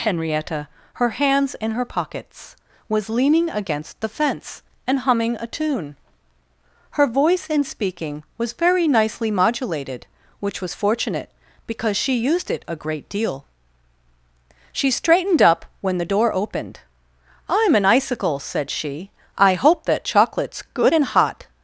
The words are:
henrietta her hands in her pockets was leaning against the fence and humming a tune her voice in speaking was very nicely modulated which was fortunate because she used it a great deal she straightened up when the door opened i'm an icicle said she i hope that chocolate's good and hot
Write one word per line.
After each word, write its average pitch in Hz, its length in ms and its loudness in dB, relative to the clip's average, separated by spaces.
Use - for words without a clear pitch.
henrietta 156 640 -2
her 240 160 0
hands 277 480 0
in 226 120 -2
her 240 120 -2
pockets - 720 -8
was 214 220 -2
leaning 294 400 2
against 160 500 -6
the 226 80 -4
fence - 540 -4
and 269 120 0
humming 233 360 0
a 226 120 -8
tune 220 480 -4
her 294 140 4
voice 285 420 0
in 294 160 2
speaking 156 600 -6
was 226 160 -4
very 349 340 2
nicely 220 420 2
modulated 190 760 -2
which 202 220 -6
was 180 120 -6
fortunate 202 560 -2
because 220 300 -2
she 262 180 0
used 269 340 0
it 160 160 -4
a 165 100 -6
great 156 340 -6
deal 190 340 -4
she 269 200 -2
straightened 349 500 2
up 170 240 4
when 185 160 -2
the 175 160 -2
door 220 180 2
opened 156 500 -6
i'm 403 240 2
an 202 120 4
icicle 208 520 2
said 147 320 -6
she 151 400 -8
i 190 200 4
hope 302 300 4
that 160 180 0
chocolate's - 580 0
good - 320 2
and 311 140 4
hot 165 400 0